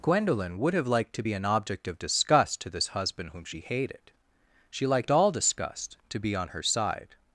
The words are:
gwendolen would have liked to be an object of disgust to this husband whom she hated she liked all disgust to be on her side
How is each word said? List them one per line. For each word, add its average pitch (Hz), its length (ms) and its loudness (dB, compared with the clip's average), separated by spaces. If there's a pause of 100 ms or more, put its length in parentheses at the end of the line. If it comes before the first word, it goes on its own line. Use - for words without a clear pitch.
gwendolen 143 560 2
would 147 160 0
have 156 140 0
liked 117 260 2
to 120 100 -6
be 107 120 0
an 95 120 -2
object 104 420 0
of 87 100 -8
disgust - 640 2
to - 80 -8
this 85 180 -2
husband 92 440 -6
whom 85 120 -12
she 80 160 -10
hated - 520 -6 (580)
she - 160 -2
liked 131 240 2
all 175 220 6
disgust - 640 -2 (120)
to 104 100 -4
be 101 160 0
on 90 140 -2
her 80 120 -8
side - 540 -2 (180)